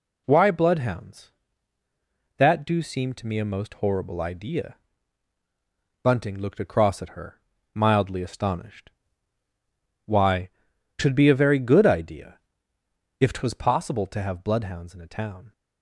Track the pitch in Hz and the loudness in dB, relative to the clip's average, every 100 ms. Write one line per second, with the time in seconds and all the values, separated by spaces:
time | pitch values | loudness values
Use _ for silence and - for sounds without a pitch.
0 | _ _ - 151 202 170 165 170 117 82 | _ _ 2 4 4 4 2 2 -2 -6
1 | 98 - - _ _ _ _ _ _ _ | -12 -20 -20 _ _ _ _ _ _ _
2 | _ _ _ _ 139 165 147 170 156 - | _ _ _ _ 2 2 -2 -4 -4 -6
3 | 131 127 113 107 107 98 104 - 101 98 | -6 -8 -6 -4 -2 -4 -8 -4 -2 -2
4 | 87 87 85 90 107 165 - - _ _ | -4 -6 -6 -8 -8 -8 -8 -16 _ _
5 | _ _ _ _ _ _ _ _ _ _ | _ _ _ _ _ _ _ _ _ _
6 | 127 123 104 98 101 - 98 - 104 - | 0 0 -4 -8 -10 -8 -4 2 2 0
7 | 90 - 85 _ _ _ _ 107 107 107 | -12 -14 -18 _ _ _ _ 0 2 4
8 | 98 92 87 - 101 87 101 - _ _ | 0 -6 -8 -4 -4 -4 -10 -20 _ _
9 | _ _ _ _ _ _ _ _ _ _ | _ _ _ _ _ _ _ _ _ _
10 | - 104 98 92 92 _ _ _ _ - | 0 2 4 2 -4 _ _ _ _ -2
11 | 147 131 143 135 143 143 120 151 208 90 | 0 4 4 6 4 2 4 6 6 2
12 | 80 76 - _ _ _ _ _ _ _ | -4 -16 -18 _ _ _ _ _ _ _
13 | _ _ 131 - 127 - - 135 - 123 | _ _ -2 0 -6 -2 0 0 -2 -6
14 | 95 104 101 92 104 113 98 87 87 90 | -4 -6 -6 -6 -2 -2 -4 -12 -14 -18
15 | 85 - 110 92 110 _ _ _ | -14 -10 -10 -10 -20 _ _ _